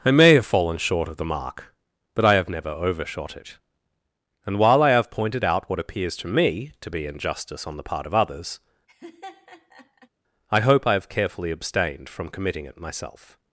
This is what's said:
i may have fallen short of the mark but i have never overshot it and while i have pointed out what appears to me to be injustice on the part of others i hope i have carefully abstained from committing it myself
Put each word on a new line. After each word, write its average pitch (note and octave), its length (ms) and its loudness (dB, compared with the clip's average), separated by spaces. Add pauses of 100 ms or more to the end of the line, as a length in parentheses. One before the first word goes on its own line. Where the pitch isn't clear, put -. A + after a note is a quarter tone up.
i C3 80 4
may D#3+ 220 10
have B2 140 4
fallen E2+ 320 2
short E2+ 280 0
of D#2+ 100 -12
the E2 80 -6
mark C#2+ 500 -8 (400)
but A2 100 2
i G#2 80 8
have F#2 160 2
never D#2+ 200 -6
overshot D#2+ 680 -6
it - 220 -20 (880)
and G2+ 100 -4
while A#2 240 6
i D3 80 4
have B2 220 2
pointed A2 320 -4
out F2+ 260 -2
what F2+ 80 -2
appears F2 400 -6
to - 100 -12
me B2 440 -2 (100)
to - 80 -12
be D#2 180 -6
injustice D2 640 -8
on D2+ 80 -10
the D2+ 80 -12
part D2 220 -6
of D#2 80 -6
others F2 460 -2 (1900)
i G#2+ 100 2
hope C3+ 240 4
i A2 100 4
have F#2+ 120 -2
carefully F2+ 440 -4
abstained D#2+ 580 -4
from E2 200 -10
committing F2 360 -4
it C#2+ 160 -18
myself - 580 -14 (140)